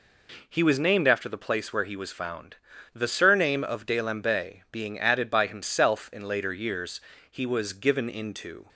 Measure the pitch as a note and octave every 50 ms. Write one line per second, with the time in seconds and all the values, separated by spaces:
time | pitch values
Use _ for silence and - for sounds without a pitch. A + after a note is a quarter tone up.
0 | _ _ _ _ _ - - - - _ - E3 E3+ D#3 C#3 C3 D3+ F3 G3+ G3
1 | D3+ C3 A#2+ - - A#2+ G#2 G2+ - - A#2 A2 G2+ - - A2 G2 G2 G2+ F#2+
2 | G2 F#2 - - F2+ E2+ E2+ D#2+ D#2 D#2 - - _ _ - - - - _ A2+
3 | A#2+ A#2 - - F3 F#3+ G3+ G3 F3 C#3+ C#3 C#3 C3 - A#2 A2+ G#2 - A#2 A#2
4 | A2+ A2+ A2 G#2+ G2+ A2+ A2 G2 F2 F2 - - _ _ - A2+ A2 G#2 G#2 -
5 | G#2+ A2+ A#2+ B2 A#2 A2+ - A2 G#2+ G2+ G#2 G#2 F#2 - - - D3 A#2+ A2 -
6 | - - - G#2 G#2 G2+ G#2 G2+ G2 F#2+ F#2 F#2 A2+ A2+ G2 F2+ F2 E2+ - -
7 | - - - - - _ _ - C3 B2 B2 A#2 G#2+ G2+ F#2+ G2 G#2 C#3 C3+ C3
8 | A#2 A#2 - A2 A2 G#2+ G2 - - F2 E2 - - - _